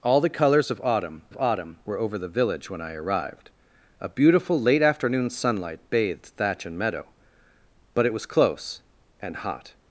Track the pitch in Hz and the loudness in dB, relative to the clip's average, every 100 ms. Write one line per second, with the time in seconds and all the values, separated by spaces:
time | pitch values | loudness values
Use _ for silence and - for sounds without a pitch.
0 | 120 139 160 - 147 147 135 123 127 110 | 4 4 2 2 4 4 2 -4 0 0
1 | 85 80 _ - 127 101 82 82 - 101 | -2 -12 _ -4 -2 -2 -6 -12 -6 -4
2 | 110 101 87 95 117 80 - 90 80 80 | -4 -4 -4 -2 -2 -2 -8 -10 -8 -8
3 | 85 95 69 - - _ _ _ _ _ | -2 -2 -4 -12 -20 _ _ _ _ _
4 | - - 151 175 - 165 117 147 151 147 | -8 4 4 4 2 2 4 4 4 2
5 | 127 131 123 - 123 104 85 80 _ 117 | 0 0 -2 -2 -2 0 -4 -10 _ 0
6 | 104 82 - - 101 92 87 85 110 80 | 0 -4 -12 -4 -4 -4 -8 -4 -4 -4
7 | - _ _ _ _ _ _ _ _ - | -12 _ _ _ _ _ _ _ _ 0
8 | 120 110 - - 117 76 - - _ _ | 0 -2 0 4 4 2 -12 -16 _ _
9 | _ _ 95 78 104 64 - _ _ | _ _ -12 -8 -8 -8 -14 _ _